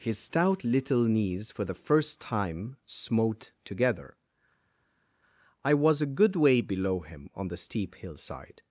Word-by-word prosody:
His 115 -3 -2
stout 185 - +1
little 130 +1 +2
knees 110 -3 0
for 105 - -5
the 95 -1 -5
first 150 - +1
time 100 +3 -4
smote 110 -1 -1
together. - - -1 1.5
I 145 +2 +4
was 150 +1 +4
a 140 -2 -1
good 205 +6 +4
way 140 -7 +6
below 95 -3 -1
him 80 -3 -15
on 95 0 -4
the 85 -1 -6
steep 100 -6 -5
hillside. - - -10
115 Hz, 145 wpm, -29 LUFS, 95-145 Hz, 1.5 s, way